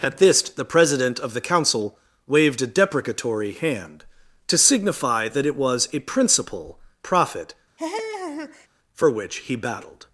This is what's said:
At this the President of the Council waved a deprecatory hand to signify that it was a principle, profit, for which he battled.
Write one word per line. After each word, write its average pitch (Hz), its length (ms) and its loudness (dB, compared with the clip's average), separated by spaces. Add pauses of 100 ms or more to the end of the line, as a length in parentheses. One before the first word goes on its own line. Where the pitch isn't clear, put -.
At 135 140 -4
this 185 240 6
the - 240 -8
President 139 540 2
of 117 160 -8
the 120 60 -4
Council 135 540 0 (300)
waved 139 380 2
a 127 40 -2
deprecatory 120 840 -2
hand 92 520 -6 (440)
to 175 100 2
signify 147 720 2
that 139 160 -2
it 147 100 0
was 127 380 0
a 147 60 -4
principle, - 800 -2 (240)
profit, 139 500 0 (1400)
for 156 140 2
which 107 280 -6
he - 180 -6
battled. 110 580 -12